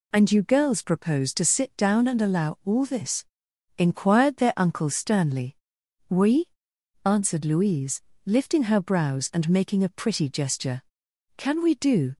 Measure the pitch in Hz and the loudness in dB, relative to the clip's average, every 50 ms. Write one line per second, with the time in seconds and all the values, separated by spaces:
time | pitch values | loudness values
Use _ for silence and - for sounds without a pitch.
0 | _ _ - 208 208 185 208 208 190 - 254 277 302 285 226 - - - 165 - | _ _ 2 2 4 4 4 0 2 2 2 2 2 2 -2 -4 -2 -4 -4 -4
1 | - 170 151 139 135 131 - - 151 - - - 269 - _ - 208 196 208 226 | -2 -2 -2 0 -2 -2 -4 -2 -2 0 0 -2 -2 -6 _ -2 0 2 2 2
2 | 240 254 254 226 214 202 185 175 156 151 - _ _ 196 208 254 277 - 277 220 | 2 2 0 0 0 0 0 0 -2 -2 -4 _ _ -2 0 0 0 -2 -4 -6
3 | 143 - - - - _ _ _ _ _ _ _ _ _ _ - 180 175 165 - | -6 -6 -8 -8 -10 _ _ _ _ _ _ _ _ _ _ 0 0 0 0 0
4 | - 196 202 233 262 294 269 - 247 240 - - 185 175 - - 160 147 - - | 0 2 4 4 4 2 2 0 0 0 2 2 0 0 0 -2 -4 -4 -4 -4
5 | - - 220 196 175 147 135 131 123 131 - _ _ _ _ _ _ _ _ _ | -2 0 0 2 2 0 -2 -4 -6 -8 -12 _ _ _ _ _ _ _ _ _
6 | _ _ 185 180 196 214 240 302 349 _ _ _ _ _ _ _ _ _ _ _ | _ _ 0 2 4 4 4 2 0 _ _ _ _ _ _ _ _ _ _ _
7 | _ 196 208 208 196 - - 160 147 151 156 165 202 214 175 139 135 135 - - | _ 0 0 0 0 -2 -4 -2 -2 0 0 2 2 0 0 -2 -4 -6 -8 -10
8 | _ _ - _ _ 190 208 262 269 - - 320 247 202 214 208 175 - 196 175 | _ _ -20 _ _ -2 -2 -2 0 0 0 0 2 2 0 0 0 0 0 0
9 | 156 139 135 135 139 - - 170 156 160 180 185 190 - 208 196 196 180 _ - | 0 0 -2 -4 -6 -4 -2 -2 0 2 2 0 0 0 0 0 0 -2 _ -4
10 | - 233 196 - 160 135 - - 143 131 - - - 135 123 131 _ _ _ _ | -4 -4 -2 -2 -4 -4 -2 -4 -4 -4 -4 -6 -6 -6 -6 -6 _ _ _ _
11 | _ _ _ _ _ _ _ - - 269 294 330 339 339 302 _ - 285 254 180 | _ _ _ _ _ _ _ -8 -4 -4 -2 0 0 0 0 _ 0 2 2 2
12 | 135 127 135 | 0 0 -2